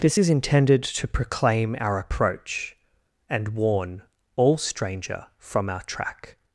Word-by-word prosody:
This 160 +1 +5
is 195 -5 +5
intended 140 -2 +5
to - - -3
proclaim 115 -2 0
our 100 -4 -1
approach, - - -3 0.5
and 105 0 -2
warn 100 -4 -1 0.3
all 140 +5 +5
stranger 95 - -5
from 100 -2 -3
our 90 0 -6
track. - - -8
110 Hz, 130 wpm, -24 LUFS, 100-140 Hz, 0.5 s, This